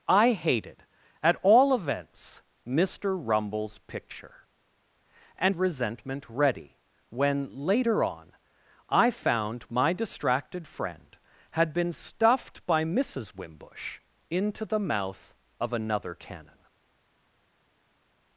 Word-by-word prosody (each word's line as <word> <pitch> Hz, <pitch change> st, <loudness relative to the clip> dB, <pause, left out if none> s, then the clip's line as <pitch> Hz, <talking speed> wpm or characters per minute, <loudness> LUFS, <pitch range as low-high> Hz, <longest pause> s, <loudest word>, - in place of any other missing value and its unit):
I 220 Hz, +6 st, +7 dB
hated 155 Hz, -, -2 dB, 0.4 s
at 170 Hz, +2 st, +5 dB
all 245 Hz, +8 st, +8 dB
events 180 Hz, -, -4 dB, 0.2 s
Mister 185 Hz, -, 0 dB
Rumble's 110 Hz, -, -2 dB
picture, -, -, -13 dB, 0.9 s
and 190 Hz, +3 st, +2 dB
resentment 135 Hz, -, -3 dB
ready 135 Hz, +2 st, 0 dB, 0.3 s
when, 140 Hz, +2 st, 0 dB
later 210 Hz, -, +2 dB
on, -, -, -5 dB, 0.6 s
I 240 Hz, -, +6 dB
found 115 Hz, -, -1 dB
my 130 Hz, +8 st, +3 dB
distracted 170 Hz, -, -2 dB
friend 80 Hz, -, -8 dB, 0.4 s
had 165 Hz, -1 st, +2 dB
been 175 Hz, 0 st, 0 dB
stuffed 230 Hz, +8 st, +1 dB
by 160 Hz, -2 st, +3 dB
Missus 160 Hz, -, -2 dB
Wimbush 80 Hz, -5 st, -11 dB, 0.3 s
into 205 Hz, +5 st, -2 dB
the 215 Hz, 0 st, 0 dB
mouth 100 Hz, -, -3 dB, 0.3 s
of 120 Hz, 0 st, -2 dB
another 110 Hz, -2 st, -2 dB
cannon. -, -, -16 dB
155 Hz, 100 wpm, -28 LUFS, 115-190 Hz, 0.9 s, all